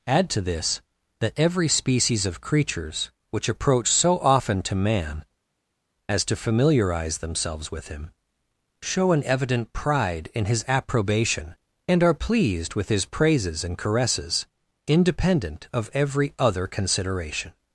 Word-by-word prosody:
Add 190 -2 +3
to 105 - 0
this, 90 -4 -2 0.4
that 115 +5 -3
every 170 +2 +2
species 120 -6 +3
of 90 -3 -6
creatures, 85 - -2 0.2
which - - -3
approach 125 -5 +1
so 175 +1 +6
often 120 - +3
to 100 - -3
man, 95 -7 -2 0.9
as - - +1
to - - -1
familiarize 105 - +1
themselves 80 -1 -4
with - - -11
him, 75 +2 -12 0.7
show 185 -1 +1
an 145 -5 +3
evident 125 -3 -1
pride 130 - -2
in 110 -4 -2
his 115 -1 0
approbation, 110 - 0 0.3
and 180 -1 +4
are 170 -1 +6
pleased 145 - -1
with 105 -1 -4
his 100 -4 +1
praises 115 - +1
and 90 +2 -7
caresses, 110 +2 0 0.4
independent 170 - +1
of 115 -2 -3
every 145 +1 0
other 105 -9 +1
consideration. 95 -5 -3
115 Hz, 135 wpm, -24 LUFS, 90-145 Hz, 0.9 s, so